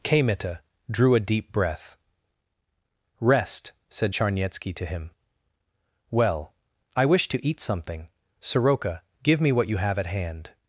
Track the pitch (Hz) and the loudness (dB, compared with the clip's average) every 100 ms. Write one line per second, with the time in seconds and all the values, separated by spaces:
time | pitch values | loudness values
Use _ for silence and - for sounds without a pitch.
0 | - 156 127 101 92 85 _ _ - 113 | 2 2 2 0 -4 -8 _ _ -8 2
1 | 127 120 101 110 - 107 87 78 - - | 4 4 2 -2 -2 -2 -2 -2 -14 -20
2 | _ _ _ _ _ _ _ _ _ _ | _ _ _ _ _ _ _ _ _ _
3 | _ _ 117 131 92 - - _ _ - | _ _ 4 4 2 -6 -10 _ _ -4
4 | 107 - 107 98 95 - 98 87 85 85 | -2 0 0 0 -2 -4 -8 -8 -6 -8
5 | 80 _ _ _ _ _ _ _ _ _ | -10 _ _ _ _ _ _ _ _ _
6 | _ 113 113 78 76 _ _ _ _ - | _ 0 2 0 -8 _ _ _ _ 0
7 | 139 180 - 127 143 160 - 95 - 82 | 2 2 2 -2 -2 -4 -4 -4 -4 -10
8 | 80 _ _ _ - 131 127 139 98 80 | -12 _ _ _ -2 2 2 2 -2 -8
9 | _ _ 147 156 156 120 110 101 101 98 | _ _ 0 2 4 2 0 0 0 -2
10 | 87 98 85 82 78 _ | -4 -4 -6 -8 -16 _